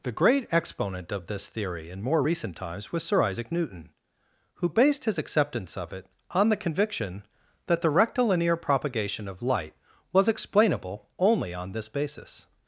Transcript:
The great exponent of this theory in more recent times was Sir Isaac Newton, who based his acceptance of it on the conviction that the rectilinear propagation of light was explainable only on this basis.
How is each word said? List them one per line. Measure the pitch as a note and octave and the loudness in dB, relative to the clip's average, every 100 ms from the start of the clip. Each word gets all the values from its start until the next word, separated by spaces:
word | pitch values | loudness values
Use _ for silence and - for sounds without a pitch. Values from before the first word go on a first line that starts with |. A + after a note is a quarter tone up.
The | B2+ | -6
great | A2+ F#3 C#4 G#3+ | 2 4 4 2
exponent | E3+ - - G#2 F#2 F2 | 0 0 -4 -4 -4 -6
of | G2+ F2 | -8 -6
this | G#2 - | -8 -6
theory | A2+ G2 E2+ E2 | -4 -4 -4 -6
in | F#2 | -6
more | A2+ D3+ | 0 0
recent | C#3 E3 G2+ | 0 -2 -4
times | E2 F2 F2 - | -6 -8 -8 -6
was | E3+ | -6
Sir | - G3 | 0 2
Isaac | G#2 F#2+ A#2 | 2 0 -4
Newton, | E3+ D3 F2+ D#2 _ _ _ _ _ _ | -4 -4 -6 -14 _ _ _ _ _ _
who | _ F3+ | _ 0
based | G3 C#4+ C#4+ | 4 4 4
his | - F3 | -2 -2
acceptance | C#3+ D#3 C#3+ A#2 F#2 - | 0 0 2 -2 -6 -8
of | E2+ | -6
it | F#2+ - _ _ | -8 -12 _ _
on | F3 A3 | 2 2
the | G#3+ | 2
conviction | E3+ D#3 G#3+ - G2 F#2+ - _ _ _ - | 0 0 0 0 -4 -6 -14 _ _ _ -2
that | E3+ | 0
the | E3 | 2
rectilinear | D3+ A3+ - A#3+ F3 E3+ | 4 2 2 2 2 2
propagation | E3+ - C3+ C#3+ A#2 G2+ - G2 | 0 0 0 0 -2 -4 -4 -8
of | F#2 | -4
light | B2 A2 D#2+ _ _ _ _ | 0 0 -2 _ _ _ _
was | F#3 G3 | 4 4
explainable | - - G3+ A3 A2+ F#2 G2+ _ - | 0 2 4 4 2 -2 -8 _ 2
only | F#3+ G#3+ F#2+ | 2 4 0
on | F2+ F#2+ | -4 -4
this | G#2+ - | -6 -4
basis. | C#3+ C#3+ - - - - _ | -4 -4 -6 -16 -18 -20 _